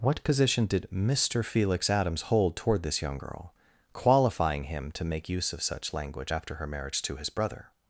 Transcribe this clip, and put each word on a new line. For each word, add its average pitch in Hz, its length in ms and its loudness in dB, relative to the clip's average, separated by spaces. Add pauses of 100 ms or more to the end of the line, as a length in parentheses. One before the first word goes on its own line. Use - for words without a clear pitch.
What 120 220 2
position 131 420 4
did 95 240 0
Mister 113 540 0
Felix 95 440 2
Adams 90 360 0 (100)
hold 98 220 4
toward 104 260 0
this 80 220 -2
young 69 160 -4
girl - 360 -10 (400)
qualifying 82 760 4
him 73 220 -6
to - 100 -8
make 80 260 -4
use 90 240 -2
of 73 80 -10
such - 320 -6
language 73 400 -6
after 80 260 -4
her 76 100 -6
marriage 73 380 -4
to 69 120 -6
his 73 140 -8
brother? - 400 -4 (200)